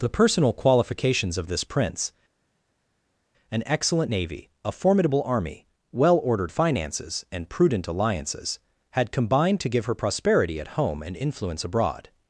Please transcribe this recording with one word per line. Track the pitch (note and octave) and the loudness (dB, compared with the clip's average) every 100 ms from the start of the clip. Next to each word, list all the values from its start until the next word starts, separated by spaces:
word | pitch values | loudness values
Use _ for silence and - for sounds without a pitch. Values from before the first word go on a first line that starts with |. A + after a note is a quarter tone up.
The | A#2+ | -2
personal | - A3+ - C3+ | 2 2 4 2
qualifications | - C3+ B2 - A#2+ C3 B2+ G2 F2 | 4 4 4 2 0 0 0 -2 -4
of | |
this | F2 F2 | -4 -6
prince, | - D3 G#2 - - _ _ _ _ _ _ _ _ _ _ _ _ _ _ | -2 -2 -2 -2 -8 _ _ _ _ _ _ _ _ _ _ _ _ _ _
an | A2 | -6
excellent | - D3+ - E3+ D#3+ | -2 -2 0 0 0
navy, | G#2 E2+ D#2+ - _ | -2 -2 -8 -14 _
a | G#2+ | -8
formidable | - F#3 G3+ E3+ C#3 | 0 4 4 4 2
army, | B2 B2 D#2+ - _ _ _ | 0 -2 -2 -8 _ _ _
well | A#2 D#3 E3+ | 2 4 4
ordered | B2+ A2 E2+ | 2 0 0
finances, | - E3 A#2+ D2+ - - - - | 0 0 0 -4 -8 -10 -12 -8
and | F2+ E2+ | -10 -8
prudent | - F3 A2 E2+ | 2 2 2 -2
alliances, | E2+ A2 F2 C#2+ - - - _ _ _ | -2 -2 -2 -6 -8 -8 -10 _ _ _
had | - A#2+ | -2 -2
combined | - A2 C3 F3 G3+ | -2 2 2 2 0
to | C3 | 0
give | A#2 - | -2 -2
her | |
prosperity | A2+ G#2+ - G#3 G#3 F2 D#2 | -2 -2 0 2 2 2 -4
at | - | -6
home | - B2 D2+ | -2 -2 -2
and | D#2 F#2 | -8 -4
influence | C#3+ - F#2+ D#2 | -4 -4 -6 -4
abroad. | F2 A2 G2 B1+ - _ | -4 0 0 -2 -14 _